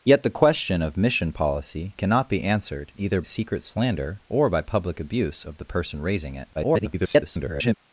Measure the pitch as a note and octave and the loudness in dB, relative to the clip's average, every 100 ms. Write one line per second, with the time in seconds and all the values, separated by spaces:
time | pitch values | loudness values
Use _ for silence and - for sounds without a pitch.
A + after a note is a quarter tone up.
0 | - C3+ A#2+ - D3+ D#3 - F2+ D#2 F#2 | 6 6 4 4 4 4 0 0 0 2
1 | A2+ - E2+ - D2+ C#2+ - D#2 F#2 - | 2 2 -2 0 0 0 -4 -8 -8 -4
2 | G2 A#2+ C3+ G2 G2 G#2 - C#2+ C#2+ - | 2 2 2 -2 0 -2 -2 -8 -10 -6
3 | G2 F#2+ D#2+ - A2 F#2 - A2 B2 E2 | -2 0 0 -2 -2 -4 -4 -2 0 0
4 | C#2 G2+ _ B2 C#3 E2+ - G#2+ F2 E2 | -4 -8 _ 0 2 2 0 -2 -2 -6
5 | D2+ A#2+ E2+ - - D#2 - F2+ E2+ D2 | -4 -2 -2 -4 -12 -14 -4 -2 -2 -4
6 | D#2+ G2+ D2 C2+ C2 D#2 A2 D#3+ G2+ F2+ | -2 -2 -4 -10 -8 -4 0 0 0 -2
7 | F2+ D3 D3 - C3 D2+ A3+ - _ | 2 2 0 -6 -4 -2 0 -2 _